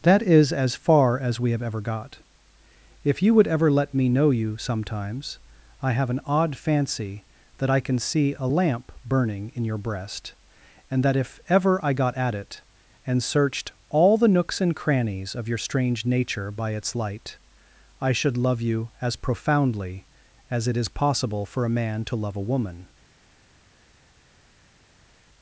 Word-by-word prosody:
That 190 +5 +7
is 155 - +7
as 130 -2 0
far 135 -6 +5
as 120 -3 -2
we 120 -1 +1
have 115 0 -2
ever 115 -2 -5
got. 110 0 -7 0.9
If 145 +2 0
you 215 +4 +6
would 215 -2 +7
ever 160 -1 +3
let 145 0 +1
me 130 -1 +2
know 140 +4 +4
you 110 -3 -1
sometimes 110 +2 -6 0.4
I 130 - 0
have 130 +1 0
an 125 +2 -1
odd 150 +1 +1
fancy 115 -10 -2 0.4
that 135 - -1
I 135 0 +4
can 130 -1 -1
see 140 +4 +1
a 130 - -2
lamp 135 -3 0
burning 115 -4 -1
in 120 - -3
your 110 -1 -3
breast, 100 -2 -8 0.6
and 130 -1 +1
that 135 -1 +3
if 130 -2 -3
ever 190 0 +4
I 145 -2 +2
got 130 -2 0
at 125 -3 -1
it, 100 -1 -11 0.5
and 125 -1 +1
searched 140 +1 0 0.2
all 180 +8 +6
the 230 +1 +5
nooks 180 -2 +2
and 175 -3 +2
crannies 110 -10 -2
of 120 -2 -7
your 115 0 -2
strange 120 -1 -1
nature 125 -5 -1
by 110 +1 -5
its 110 +3 -4
light, 110 -2 -7 0.6
I 130 - +2
should 125 +1 +1
love 125 -1 +1
you 115 0 -2
as 120 -2 -1
profoundly 115 -7 -1 0.5
as 120 -1 -1
it 125 - 0
is 120 -3 -1
possible 115 -8 -1
for 125 +5 -4
a 120 - -1
man 115 -2 -2
to 125 - -4
love 105 -3 -5
a 100 -1 -5
woman." 100 -8 -4
125 Hz, 170 wpm, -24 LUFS, 110-140 Hz, 0.9 s, That